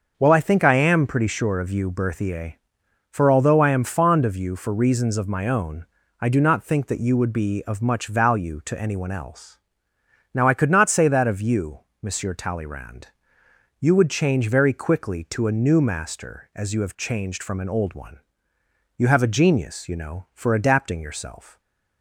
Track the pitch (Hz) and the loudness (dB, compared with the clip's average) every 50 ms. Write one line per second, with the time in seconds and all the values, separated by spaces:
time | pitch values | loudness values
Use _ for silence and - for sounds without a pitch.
0 | _ _ _ _ 135 147 160 160 - - 202 190 - 143 127 131 143 165 175 165 | _ _ _ _ 4 6 6 4 4 2 2 4 4 4 4 6 4 4 4 2
1 | 147 - - 123 113 104 - - 120 107 98 90 90 92 98 98 95 92 90 98 | 2 0 0 -2 -2 -2 -2 -2 -2 -2 -2 -2 -4 -2 -2 -2 -4 -4 -4 -4
2 | 95 92 82 - 101 95 87 82 82 82 - _ _ _ _ _ _ _ _ _ | -4 -4 -4 -4 -6 -6 -6 -8 -10 -12 -14 _ _ _ _ _ _ _ _ _
3 | _ _ - - 143 139 135 135 131 147 151 156 151 143 139 127 120 - - - | _ _ -2 2 4 6 6 6 6 6 6 6 4 4 2 0 0 -2 0 2
4 | 165 170 170 160 127 110 95 95 92 92 92 90 - 113 104 104 120 127 127 120 | 2 4 4 4 2 0 -2 -4 -6 -6 -6 -6 -6 -6 -2 2 2 2 2 2
5 | 123 117 104 107 98 98 98 92 95 117 135 117 87 78 78 85 85 _ _ _ | 0 -2 -2 -2 -4 -4 -4 -4 -2 -2 -2 -2 -4 -4 -8 -12 -14 _ _ _
6 | _ _ _ _ 117 120 123 139 147 156 160 101 - - 160 147 135 - 120 - | _ _ _ _ -4 0 2 4 4 4 2 0 0 -2 -2 -2 -2 -4 -4 -2
7 | 117 120 127 120 123 117 110 117 104 101 101 101 - - 107 98 117 123 120 110 | 0 0 0 2 0 0 0 -2 -2 -2 -4 -4 -4 -6 -6 -4 -2 -2 -2 -2
8 | - - 104 113 113 120 117 107 87 82 78 76 - - - - 107 110 101 95 | -4 -4 0 2 2 4 2 0 -2 -6 -8 -10 -10 -10 -8 -6 -4 -6 -4 -6
9 | 92 92 98 92 69 64 80 - - - - _ _ _ _ _ _ _ _ _ | -6 -6 -8 -8 -10 -12 -16 -20 -20 -20 -20 _ _ _ _ _ _ _ _ _
10 | _ _ _ _ _ _ - 131 127 131 131 - 156 143 175 196 214 - - - | _ _ _ _ _ _ -2 0 2 2 2 2 2 2 4 4 4 2 2 2
11 | 160 151 139 131 127 120 101 95 107 113 123 104 82 76 71 - _ _ _ _ | 2 4 4 4 2 2 0 -2 -2 0 0 0 -2 -4 -10 -16 _ _ _ _
12 | - 104 - - - 98 87 - - 92 87 85 78 73 73 69 62 57 58 64 | -10 -8 -6 -6 -6 -6 -6 -6 -6 -8 -6 -6 -8 -10 -12 -14 -14 -16 -18 -20
13 | 65 _ _ _ _ _ _ _ _ _ _ _ _ _ _ _ 135 151 180 190 | -20 _ _ _ _ _ _ _ _ _ _ _ _ _ _ _ 0 2 4 4
14 | 190 143 - - 156 139 135 131 117 110 117 135 139 139 127 - - - 165 151 | 4 2 0 -2 0 0 0 0 0 2 2 4 4 2 0 -2 0 0 0 0
15 | - - 92 85 82 _ - - 117 107 107 110 117 139 160 165 143 117 92 80 | 0 -6 -6 -8 -8 _ -4 -2 -2 0 0 0 2 4 4 4 2 2 -2 -4
16 | 78 - - - - 60 - - - _ _ - 107 98 107 110 101 92 - - | -8 -10 -12 -14 -14 -16 -16 -20 -20 _ _ -8 -8 -4 -2 -4 -4 -4 -6 -10
17 | - - 123 107 95 92 92 - - - 98 95 92 95 95 113 104 90 - 73 | -8 -6 -6 -6 -6 -6 -8 -10 -8 -6 -6 -6 -4 -4 -2 -2 -2 -4 -6 -12
18 | - - 71 - _ _ _ _ _ _ _ _ _ _ _ _ _ _ _ - | -16 -16 -20 -20 _ _ _ _ _ _ _ _ _ _ _ _ _ _ _ -2
19 | 120 120 143 131 123 113 101 120 165 185 165 110 73 - - - - - 87 82 | 2 2 4 2 2 0 2 2 4 4 4 2 -2 -6 -14 -14 -10 -10 -8 -8
20 | 80 76 80 92 - _ _ - - 123 113 107 98 135 135 135 _ - 90 82 | -8 -10 -10 -12 -14 _ _ -6 -2 0 0 2 2 2 2 2 _ -4 -8 -8
21 | 78 76 - - - 62 - - - - _ _ _ _ _ _ _ _ _ _ | -8 -12 -12 -14 -14 -14 -16 -18 -20 -20 _ _ _ _ _ _ _ _ _ _